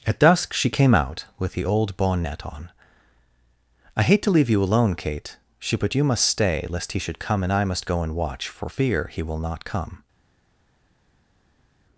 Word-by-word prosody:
At 110 - -1
dusk 165 +3 +6
she 130 - +2
came 130 0 +5
out 70 -8 -1
with 95 -1 -4
the 90 - -3
old 105 0 0
bon 95 -2 0
net 80 -4 -7
on." 80 +4 -12 1.3
I 110 - +4
hate 200 - +5
to 205 - +2
leave 150 -8 +4
you 105 -3 +3
alone, 110 0 +3
Kate; 75 -2 -8 0.2
she - - -2
but 100 - -2
you 140 +2 +3
must 120 - +3
stay, - - +2
lest - - -6
he - - -2
should - - -6
come; 105 -3 -2
and 95 +2 -1
I 100 +1 +2
must 90 -2 -3
go 85 -1 -1
and 80 -1 -5
watch, 75 -6 -4
for - - -10
fear 135 -2 -1
he - - -6
will 80 -1 -6
not 80 -1 -7
come." - - -7
95 Hz, 195 wpm, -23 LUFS, 85-120 Hz, 1.3 s, dusk